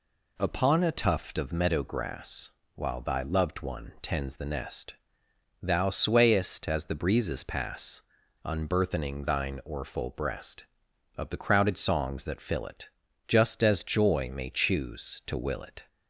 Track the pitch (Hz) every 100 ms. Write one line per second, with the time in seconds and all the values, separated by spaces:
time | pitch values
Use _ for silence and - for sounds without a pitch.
0 | _ _ _ - 95 - 131 160 175 -
1 | 104 80 - - 69 82 87 78 67 65
2 | 52 50 - - - _ _ - 71 64
3 | 65 67 65 95 85 - 69 58 55 -
4 | - 80 67 - 71 73 - - - -
5 | _ _ _ _ _ _ 87 87 95 -
6 | - 117 120 104 90 - - 80 - 76
7 | 87 113 98 67 - 69 53 - - -
8 | _ _ _ _ - 80 78 90 92 85
9 | 71 71 71 71 67 67 - 73 67 -
10 | 62 - 71 52 - - - _ _ _
11 | _ - - - - 101 101 95 - 80
12 | 67 67 - 67 - 71 50 - - _
13 | _ _ - 113 113 - 110 101 - 110
14 | 107 76 64 67 65 - - 87 64 57
15 | - - - 65 65 53 - - - _